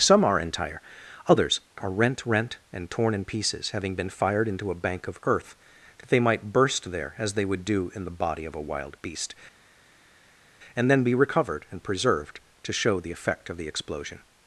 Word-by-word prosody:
Some 200 +1 +9
are 100 - +5
entire; 85 -1 -4 0.5
others - - +6 0.2
are 100 - -5
rent 120 +7 +2
rent 115 +1 +1 0.2
and 90 -3 -9
torn 115 -2 +1
in 100 -2 -2
pieces, 105 0 -1
having 100 -3 -4
been 95 0 -4
fired 105 +4 +1
into 100 -1 -3
a 85 - -8
bank 90 0 -3
of - - -9
earth, - - +1 0.4
that - - -19
they 130 - +7
might 110 -3 +2
burst 130 -4 +4
there 90 - -6
as 105 -2 -1
they 105 -2 0
would 95 -2 -3
do 95 -3 -1
in 95 -4 -8
the 85 -1 -10
body 80 -1 -2
of 80 - -10
a - - -6
wild 75 - -7
beast, - - -5 1.4
and 125 +1 +3
then 135 -1 +7
be 120 0 +3
recovered 140 - +2
and - - -12
preserved - - 0 0.2
to - - -5
show 95 - +3
the 85 -1 -9
effect 85 - -4
of 90 - -10
the 80 - -7
explosion. 75 - -6
100 Hz, 200 wpm, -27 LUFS, 90-115 Hz, 1.4 s, Some